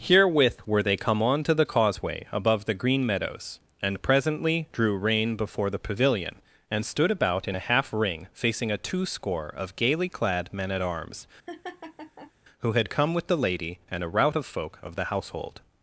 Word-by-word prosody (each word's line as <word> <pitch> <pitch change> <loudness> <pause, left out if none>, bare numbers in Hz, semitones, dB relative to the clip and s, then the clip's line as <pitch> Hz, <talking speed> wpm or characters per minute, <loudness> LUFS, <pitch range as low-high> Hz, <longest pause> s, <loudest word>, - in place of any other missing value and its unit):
Herewith 180 -9 +6
were 105 -1 +2
they 100 -2 +2
come 110 +3 0
on 135 +7 +2
to 160 - +3
the 155 -1 +3
causeway 105 -6 0
above 110 -2 +1
the 110 - 0
green 130 +7 +1
meadows, 100 -6 -3 0.2
and 100 -1 -1
presently 155 +4 +2
drew 110 -4 +1
rein 110 +3 +1
before 105 -1 -2
the 100 0 -7
pavilion, 105 -5 +1 0.3
and 105 0 0
stood 150 - +1
about 95 - 0
in 95 - -2
a 95 -1 -6
half 130 +1 +3
ring 95 -5 -2
facing 115 -1 -1
a 105 - 0
two 185 - -3
score 80 - -5
of 95 0 -8
gaily 150 +10 +2
clad 90 - -2
men 95 -1 -4
at 95 -1 -1
arms, 85 -2 -6 1.3
who 115 - 0
had 115 -4 +2
come 150 +2 +1
with 170 -1 -2
the 180 - +2
Lady 90 - -2
and 90 -1 -4
a 85 - -4
rout - - +3
of - - -2
folk - - -8
of - - -13
the - - -2
household. - - -6
110 Hz, 190 wpm, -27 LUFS, 95-135 Hz, 1.3 s, Herewith